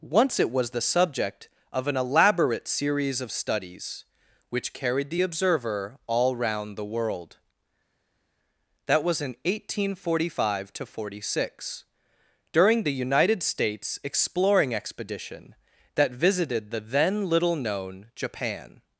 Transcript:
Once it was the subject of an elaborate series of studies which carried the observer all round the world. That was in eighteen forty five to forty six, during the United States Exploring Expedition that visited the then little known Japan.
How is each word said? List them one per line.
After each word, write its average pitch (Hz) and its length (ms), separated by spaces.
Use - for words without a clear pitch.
Once 190 380
it 147 100
was 123 220
the 120 100
subject 135 640
of 131 160
an 139 80
elaborate 139 720
series 143 540
of 117 100
studies 95 720
which - 240
carried 139 380
the 175 100
observer 131 880
all 123 300
round 107 400
the 104 80
world. 104 500
That 151 160
was 170 180
in 131 140
eighteen 202 480
forty 165 440
five 101 380
to 135 120
forty 104 540
six, - 440
during 214 300
the 147 100
United 143 500
States - 580
Exploring 180 720
Expedition 101 840
that 139 160
visited 123 600
the 113 80
then 160 480
little 165 300
known 101 580
Japan. 107 640